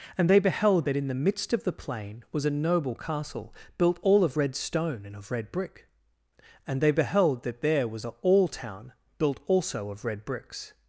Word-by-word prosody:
And 180 Hz, -2 st, +3 dB
they 195 Hz, +1 st, +9 dB
beheld 195 Hz, -3 st, +3 dB
that 140 Hz, -1 st, 0 dB
in 140 Hz, -1 st, -1 dB
the 130 Hz, -, -3 dB
midst 200 Hz, -, -1 dB
of 235 Hz, -, +1 dB
the 180 Hz, -, 0 dB
plain 110 Hz, -6 st, -9 dB
was 150 Hz, -1 st, -2 dB
a -, -, +4 dB
noble 150 Hz, -3 st, 0 dB
castle 150 Hz, -8 st, -7 dB, 0.2 s
built 175 Hz, -1 st, +3 dB
all 200 Hz, 0 st, +6 dB
of 155 Hz, -2 st, 0 dB
red 140 Hz, -3 st, 0 dB
stone 155 Hz, -7 st, -3 dB
and 100 Hz, 0 st, -13 dB
of 100 Hz, 0 st, -15 dB
red 115 Hz, -3 st, -4 dB
brick; 185 Hz, +1 st, -7 dB, 0.8 s
and 135 Hz, 0 st, -3 dB
they 150 Hz, 0 st, +6 dB
beheld 160 Hz, -4 st, +2 dB
that 120 Hz, -1 st, -6 dB
there 150 Hz, -6 st, +2 dB
was 110 Hz, +1 st, -8 dB
a -, -, -4 dB
all 190 Hz, 0 st, +5 dB
town 120 Hz, -, -11 dB, 0.2 s
built 145 Hz, -4 st, 0 dB
also 180 Hz, -, 0 dB
of 100 Hz, +3 st, -12 dB
red 110 Hz, -2 st, -5 dB
bricks. -, -, -8 dB
145 Hz, 205 wpm, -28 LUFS, 120-175 Hz, 0.8 s, they